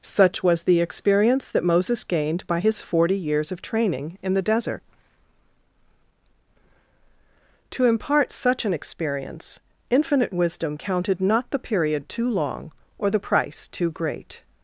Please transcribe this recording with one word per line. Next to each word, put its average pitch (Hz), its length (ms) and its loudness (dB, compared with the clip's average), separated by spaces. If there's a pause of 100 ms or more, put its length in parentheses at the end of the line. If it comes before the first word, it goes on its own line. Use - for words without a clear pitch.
Such - 400 2
was 170 200 2
the 175 180 4
experience 208 680 2
that - 140 0
Moses 180 400 2
gained 156 440 -2
by 170 120 0
his 214 240 0
forty 170 360 2
years 151 340 -2
of 180 100 -8
training 170 600 -2
in 190 120 -2
the 190 100 2
desert. 220 400 -2 (3000)
To 254 140 0
impart 247 480 2
such 247 320 -2
an 202 80 0
experience, - 880 -6 (280)
Infinite 269 440 2
Wisdom 170 440 -2
counted 180 460 -2
not 214 300 0
the 285 80 0
period 151 500 0
too 233 200 -2
long 156 420 -4 (260)
or 202 140 0
the 202 80 0
price - 520 -2
too 170 220 -2
great. - 540 -8 (180)